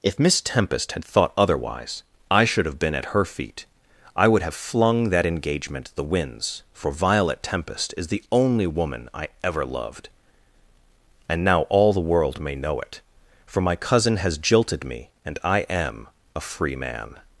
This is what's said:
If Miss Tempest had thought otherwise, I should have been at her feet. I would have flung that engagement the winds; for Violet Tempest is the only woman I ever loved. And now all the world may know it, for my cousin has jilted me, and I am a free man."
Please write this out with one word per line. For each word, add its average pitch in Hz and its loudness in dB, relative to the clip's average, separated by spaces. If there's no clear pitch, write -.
If - 0
Miss 175 4
Tempest - -2
had - -8
thought - 2
otherwise, 60 0
I 101 6
should 113 0
have 73 -6
been 78 0
at - -8
her 101 4
feet. - -8
I 101 6
would 107 6
have 82 -6
flung 113 2
that 87 2
engagement 73 -4
the 71 -4
winds; 73 -4
for - -6
Violet 92 0
Tempest - -6
is 87 -8
the - -4
only 123 2
woman 73 -4
I 76 -8
ever 80 -2
loved. 62 -8
And 85 0
now 90 4
all 101 6
the 90 0
world 82 2
may 71 -6
know 69 -4
it, - -14
for - -2
my 90 2
cousin 113 2
has 87 -2
jilted 110 2
me, 62 -10
and 76 -8
I 98 0
am 60 -4
a - -4
free - -4
man." 62 -8